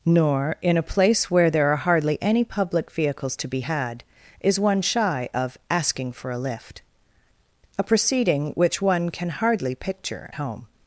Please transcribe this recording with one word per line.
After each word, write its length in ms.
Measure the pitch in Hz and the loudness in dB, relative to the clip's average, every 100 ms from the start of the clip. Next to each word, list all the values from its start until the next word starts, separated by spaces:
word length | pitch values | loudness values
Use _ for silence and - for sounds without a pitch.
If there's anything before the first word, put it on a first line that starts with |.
Nor, 520 | 165 170 151 135 143 - | 4 4 4 0 -2 -2
in 160 | 180 170 | 0 0
a 60 | |
place 480 | - - 190 226 - | 0 2 4 2 2
where 180 | 180 165 | 4 4
there 220 | 156 143 | 4 2
are 60 | 147 | 2
hardly 400 | 135 170 151 151 | 2 2 2 -2
any 220 | 202 226 | 0 0
public 480 | 233 - 185 170 - | 0 -2 0 0 -2
vehicles 440 | - 151 135 135 - | -2 -2 -2 -6 -6
to 100 | 131 | -4
be 140 | 131 | -4
had, 440 | 123 156 123 120 - _ - - | -4 -4 -4 -8 -16 _ -20 -2
is 180 | 196 196 | 0 2
one 220 | 202 196 | 2 2
shy 480 | 180 240 208 139 123 | 0 0 0 0 -2
of 240 | 123 127 - _ | -2 -4 -6 _
"asking 440 | 175 151 - 127 | -2 -2 -4 -6
for 180 | 120 131 | -6 -8
a 80 | 123 | -4
lift," 420 | 131 113 - - _ _ _ _ _ _ _ _ _ - | -4 -6 -12 -20 _ _ _ _ _ _ _ _ _ -6
a 60 | |
proceeding 680 | 202 220 - 254 208 143 147 | 2 2 2 2 2 2 0
which 260 | - 175 - | 0 0 2
one 300 | 196 175 170 | 0 0 -2
can 180 | - 175 | -4 -6
hardly 460 | 143 226 214 131 | 0 0 0 -2
picture 560 | 127 - 185 - 98 - | -4 -6 -6 -8 -10 -10
home. 340 | - 139 110 123 _ | -8 -6 -8 -14 _